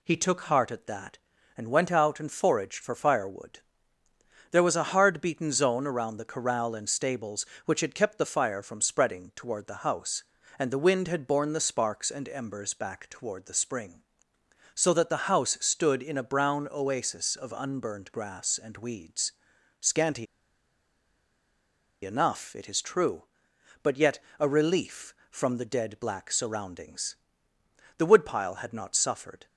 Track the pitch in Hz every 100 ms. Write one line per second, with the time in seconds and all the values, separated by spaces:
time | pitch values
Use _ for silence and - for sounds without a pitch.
0 | - 165 - 175 - 143 117 117 - 101
1 | 98 - _ _ _ - 113 143 170 170
2 | 151 147 151 - 196 120 98 - - 120
3 | 147 123 98 95 - - _ _ _ _
4 | _ _ _ _ - 175 175 170 151 190
5 | 196 160 180 147 156 127 139 120 143 123
6 | 113 107 110 135 120 120 117 110 107 -
7 | 135 123 110 104 - - - 156 139 -
8 | 208 - 156 156 123 98 - 107 - -
9 | 127 92 98 - 120 107 101 98 160 92
10 | - - _ _ - - 131 135 170 190
11 | 175 170 131 143 147 156 - - 110 104
12 | - 147 131 139 113 101 101 - 104 92
13 | - - 120 95 - - - 131 101 87
14 | _ _ _ _ _ _ - - 180 165
15 | 165 156 - 185 120 - - - 160 135
16 | 139 139 123 139 143 143 143 143 135 131
17 | - 87 - - 127 107 135 135 117 104
18 | 98 117 104 92 - - 110 104 117 110
19 | 82 - - _ _ _ _ _ - -
20 | 160 131 113 _ _ _ _ _ _ _
21 | _ _ _ _ _ _ _ _ _ _
22 | 95 117 160 - - - - 98 - 180
23 | 160 80 _ _ _ _ _ - 147 131
24 | 147 - _ - 147 147 156 180 107 -
25 | - _ _ - 131 123 113 127 110 104
26 | 117 98 - - 120 107 98 87 82 -
27 | - - _ _ _ _ _ _ - _
28 | 165 220 147 113 92 95 117 113 95 -
29 | 135 113 - - -